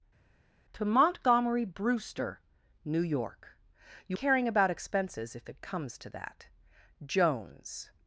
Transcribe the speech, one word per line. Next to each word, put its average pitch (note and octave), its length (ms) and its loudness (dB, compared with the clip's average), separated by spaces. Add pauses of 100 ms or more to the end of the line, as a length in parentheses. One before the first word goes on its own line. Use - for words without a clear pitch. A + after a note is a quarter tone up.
(760)
To G#3+ 100 -4
MONTGOMERY A#3+ 800 4
BREWSTER, G3+ 760 -2 (460)
New D#3+ 160 0
York. D3 580 -4 (480)
You F#3 120 -4
caring C4 360 2
about G3+ 240 4
expenses F3 640 -4
if - 120 -12
it B2 140 -16
comes D#3 360 -6
to - 120 -14
that. - 380 -14 (580)
JONES. C3 880 -2 (140)